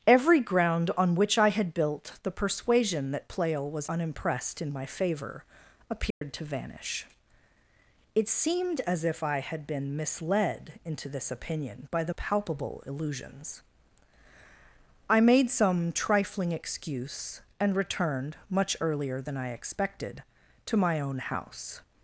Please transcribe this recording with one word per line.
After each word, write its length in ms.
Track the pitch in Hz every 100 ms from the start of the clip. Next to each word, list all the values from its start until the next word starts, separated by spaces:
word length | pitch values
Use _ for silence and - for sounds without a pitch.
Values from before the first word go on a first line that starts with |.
| -
Every 320 | 247 285 330
ground 500 | 233 180 170 170 170 -
on 160 | 180
which 240 | 170 202 -
I 120 | 214
had 260 | 202 185
built 380 | 170 151 147 - -
the 80 | -
persuasion 800 | - 196 - - 240 220 170 135
that 160 | 139 -
Pleyel 420 | - 165 151 143
was 180 | 156 143
unimpressed 720 | 165 165 - 180 123 - -
in 100 | 151
my 140 | 139 135
favor 580 | - 185 151 117 143 - - - _ _
appeared 440 | 220 - - 143
to 100 | -
vanish. 640 | 151 139 - - - - - _ _ _ _ _ _ _ _ _ _
It 160 | 220 220
seemed 520 | - 320 359 359 302
as 220 | 180 175
if 200 | 165 156
I 160 | 151 143
had 260 | - 160 147
been 300 | 143 139 147
misled 840 | 151 - 160 202 175 117 135 - 170
into 240 | 156 139
this 220 | 139 -
opinion 560 | - - 160 135 104 139
by 140 | 165
the 100 | 160 -
palpable 680 | - 208 208 139 131 - -
illusions. 760 | 143 151 131 - 143 147 - _ _ _ _ _ _ - - - - - - _ _ -
I 100 | 220
made 320 | 226 254 247
some 400 | - 202 180 170
trifling 600 | - - 202 196 - 175
excuse, 880 | 165 - - - 135 135 - - - _ _
and 160 | 202 190
returned, 640 | 190 - 170 131 139 - -
much 280 | 185 190 -
earlier 420 | 165 147 139 131
than 140 | 135 139
I 160 | 127
expected, 720 | 117 - - 196 - 107 127 - _ _ _ -
to 120 | 214
my 220 | 180 160
own 180 | 139 131
house. 640 | - 113 - - - - _ _